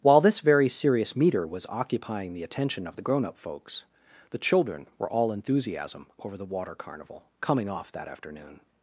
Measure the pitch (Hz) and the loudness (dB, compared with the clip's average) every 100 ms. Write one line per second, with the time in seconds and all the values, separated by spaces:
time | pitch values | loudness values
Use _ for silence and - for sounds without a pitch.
0 | 139 147 190 - 151 143 135 - 147 123 | 8 8 8 4 4 6 4 2 2 4
1 | 104 123 170 117 80 92 - 113 127 117 | 0 2 4 4 -2 -8 -8 -6 -2 -4
2 | - 107 92 87 82 - 139 - 87 - | -4 -6 -6 -8 -8 -4 -4 -4 -8 -8
3 | - 139 101 - - 73 - - _ _ | -2 0 -2 -6 -12 -12 -12 -14 _ _
4 | _ - _ - - 185 131 76 - _ | _ -20 _ -8 0 2 0 -6 -14 _
5 | - 113 113 104 - 139 113 78 73 71 | -4 0 0 -2 -2 -2 -2 -6 -8 -12
6 | 71 - 104 98 95 95 90 82 - 76 | -18 -14 -12 -12 -8 -6 -8 -12 -14 -16
7 | 73 - _ _ - 139 101 95 - 82 | -16 -18 _ _ 0 0 0 -8 -10 -12
8 | 78 65 78 76 73 71 _ _ | -12 -14 -16 -16 -18 -20 _ _